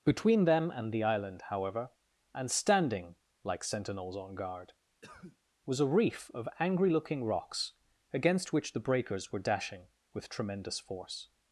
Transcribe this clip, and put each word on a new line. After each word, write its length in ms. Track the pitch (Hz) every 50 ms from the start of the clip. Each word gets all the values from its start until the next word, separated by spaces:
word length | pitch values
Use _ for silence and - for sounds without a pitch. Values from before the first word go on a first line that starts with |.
| _
Between 420 | 151 143 - - 220 226 220 185
them 260 | 160 160 160 160 170
and 200 | - 127 113 110
the 120 | 107 113 107
island, 400 | 110 110 104 101 98 95 90 - -
however, 420 | 104 98 95 95 98 113 123 131 _ _ _ _ _ _ _ _ -
and 160 | 135 131 123
standing 640 | - - - - 202 196 175 131 107 92 87 85 90 _ _ _ _ _ _
like 200 | 101 90 87 -
sentinels 540 | - - 107 98 - 101 98 90 92 92
on 160 | 98 95 95 98
guard, 400 | 95 98 92 90 90 92 - _ _ _ _ _ _ - - - - - 170 _ _ _ _ _ _ _
was 120 | - 131 127
a 80 | 147
reef 440 | 131 147 214 233 170 - - - - -
of 140 | 123 117 - - -
angry 320 | 165 185 190 175 196 190
looking 340 | 160 160 156 - 156 139 120
rocks, 500 | 110 101 87 - - - - - - _ _ _ _ _ _ _ _
against 400 | - 135 135 165 185 185 185 -
which 200 | - 151 - -
the 80 | - 131
breakers 500 | 110 135 131 127 120 - 101 95 - -
were 80 | - 101
dashing 480 | 95 113 104 98 - - 101 90 92 _ _ _ _ _
with 160 | _ 120 - -
tremendous 520 | - - 117 101 98 98 92 92 - -
force. 480 | - - 95 90 90 - - - - _ _ _ _ _